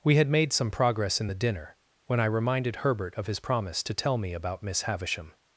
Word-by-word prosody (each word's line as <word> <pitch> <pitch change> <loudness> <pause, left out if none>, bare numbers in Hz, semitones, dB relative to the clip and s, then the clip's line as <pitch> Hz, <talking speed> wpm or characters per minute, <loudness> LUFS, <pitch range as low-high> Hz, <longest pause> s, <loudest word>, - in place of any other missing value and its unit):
We 150 -2 +6
had 155 0 +6
made 155 0 +4
some 125 -4 +3
progress 110 -4 +2
in 105 - -3
the 95 - -4
dinner, 95 -5 -3 0.3
when 120 -2 +1
I - - +4
reminded 120 +2 0
Herbert 105 -11 -1
of 110 -3 -5
his 105 -2 -3
promise 105 -10 -1
to 110 - -5
tell 130 +5 +1
me 95 -6 -4
about 90 +2 -6
Miss 95 -3 0
Havisham. 90 -6 -4
110 Hz, 225 wpm, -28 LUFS, 95-125 Hz, 0.3 s, We